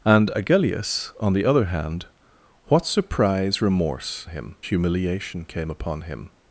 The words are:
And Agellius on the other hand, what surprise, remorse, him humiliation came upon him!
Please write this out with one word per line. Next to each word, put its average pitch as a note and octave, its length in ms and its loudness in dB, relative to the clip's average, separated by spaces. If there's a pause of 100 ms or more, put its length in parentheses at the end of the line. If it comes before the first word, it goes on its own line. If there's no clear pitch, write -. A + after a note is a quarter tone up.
And G#2+ 320 6
Agellius G#2+ 840 0
on G2+ 140 2
the F#2+ 120 2
other C3 200 4
hand, E2 420 -4 (580)
what D#3+ 220 2
surprise, G2 720 0
remorse, F2 680 0
him D2+ 340 -12
humiliation F2+ 840 -2
came D#2+ 260 -8
upon D#2+ 340 -6
him! D2 280 -12 (200)